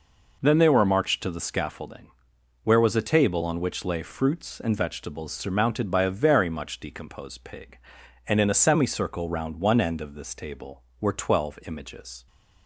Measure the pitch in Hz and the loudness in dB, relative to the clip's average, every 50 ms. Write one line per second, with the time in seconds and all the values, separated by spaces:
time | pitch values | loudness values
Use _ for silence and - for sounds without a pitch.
0 | _ _ _ _ _ _ _ _ - 143 151 160 165 160 143 120 104 95 98 95 | _ _ _ _ _ _ _ _ 2 4 6 6 6 6 6 6 6 6 4 2
1 | 92 - - - - 95 82 85 - - - 95 80 78 - - 78 73 - - | 2 0 -4 -4 -4 -6 -6 -6 -8 -4 -4 -4 -4 -4 -6 -10 -14 -14 -14 -18
2 | - - _ _ _ _ _ _ _ _ _ _ _ 107 110 117 117 110 90 113 | -20 -20 _ _ _ _ _ _ _ _ _ _ _ 4 4 6 6 4 2 0
3 | 107 - 156 160 143 101 87 85 85 82 82 85 87 90 - - - 92 87 82 | 0 2 2 4 4 4 2 0 -2 -2 -2 -2 -4 -4 -4 -4 -4 -2 -4 -4
4 | - - - - 131 135 165 - - - - - - 113 107 92 87 80 - - | -6 -10 -4 0 0 0 0 -2 -8 -16 -14 -6 -2 -2 0 0 0 -4 -4 -8
5 | - 87 73 80 80 73 - - - 101 92 104 110 120 - - 113 95 87 92 | -10 -10 -8 -8 -10 -10 -10 -8 -6 -2 0 0 0 0 0 -4 -4 0 2 2
6 | 95 95 95 104 135 156 147 117 95 85 80 78 71 - - - - 76 71 - | 2 0 0 0 2 4 4 4 2 0 -2 -6 -6 -8 -10 -10 -12 -12 -10 -12
7 | 78 - - - 69 67 - - _ - - - - - - - _ - - - | -14 -12 -12 -14 -12 -12 -14 -16 _ -16 -16 -16 -16 -18 -20 -20 _ -20 -20 -20
8 | - - _ _ _ - 104 104 104 101 101 - - 160 160 170 139 - - - | -20 -20 _ _ _ 0 2 2 4 2 2 4 4 4 4 4 2 0 0 -4
9 | 98 87 - 90 85 82 85 80 80 80 80 80 90 104 117 120 95 85 82 78 | -6 -4 -4 -6 -4 -4 -4 -4 -4 -6 -6 0 2 4 4 4 4 2 -2 -4
10 | 78 73 71 73 69 - - - 92 76 71 69 65 67 69 - _ _ _ _ | -8 -10 -10 -14 -12 -12 -12 -10 -10 -10 -10 -10 -12 -14 -14 -16 _ _ _ _
11 | 107 101 98 - - - 101 82 76 73 - - - - 80 73 71 - - - | -2 -2 -2 -2 0 2 2 2 2 -2 -8 -12 -12 -10 -10 -10 -10 -12 -14 -16
12 | - - - - _ _ _ _ _ _ _ _ _ | -16 -16 -18 -18 _ _ _ _ _ _ _ _ _